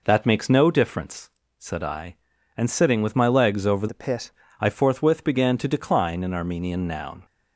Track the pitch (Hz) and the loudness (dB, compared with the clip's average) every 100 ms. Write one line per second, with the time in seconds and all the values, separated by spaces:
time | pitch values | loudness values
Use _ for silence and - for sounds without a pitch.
0 | - 104 123 107 - 131 160 143 117 - | 2 2 2 0 2 4 4 2 0 -4
1 | 73 - - _ _ _ - 85 78 76 | -12 -16 -20 _ _ _ -10 -8 -8 -8
2 | 85 - _ _ _ - 117 - 165 113 | -12 -18 _ _ _ -6 -4 0 2 2
3 | 107 131 120 131 113 101 98 98 104 - | 0 2 2 4 2 2 0 0 -4 -6
4 | - 120 - _ _ _ 104 - 135 127 | -6 -6 -8 _ _ _ -4 2 0 2
5 | 156 160 - 127 127 127 139 147 - 143 | 0 0 -2 0 0 0 -2 -6 0 0
6 | 87 85 92 87 85 85 90 90 87 78 | 0 -4 -4 -4 -4 -4 -4 -4 -6 -6
7 | 71 - _ _ _ | -10 -16 _ _ _